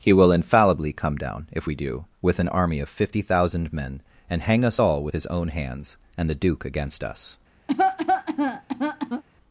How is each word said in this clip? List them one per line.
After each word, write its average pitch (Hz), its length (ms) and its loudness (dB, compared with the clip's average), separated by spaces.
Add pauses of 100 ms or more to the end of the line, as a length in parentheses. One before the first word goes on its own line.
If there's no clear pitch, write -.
He 104 100 6
will 92 180 8
infallibly 87 640 4
come 73 240 -4
down, 65 340 -8
if - 160 -6
we 78 100 -2
do, 67 300 -6 (160)
with 90 180 2
an 87 80 0
army 85 320 0
of 71 80 -4
fifty - 340 -2
thousand 87 520 0
men, 69 280 -6 (280)
and 85 140 -4
hang 113 200 2
us 120 160 0
all 80 260 2
with 73 120 -4
his 82 140 -4
own 85 220 -2
hands, 71 500 -8 (200)
and 85 100 0
the 78 60 0
Duke 78 300 0
against 71 400 -6
us. - 340 -10 (2000)